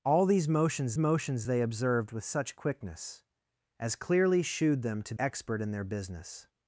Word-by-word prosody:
All 155 +8 +5
these 190 -5 +4
motions 155 -6 +1
motions 150 -7 +1
they 125 -1 +2
observed 120 0 0
with 110 -3 -8
such 145 -3 -3
quickness, 105 - -7 0.6
as 115 -1 -2
clearly 180 0 +3
shewed 150 -3 +1
them 105 -3 -4
to 115 - -8
expert 115 -4 -2
in 105 - -3
their 100 -1 -5
business. 95 -4 -9
125 Hz, 160 wpm, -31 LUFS, 110-155 Hz, 0.6 s, All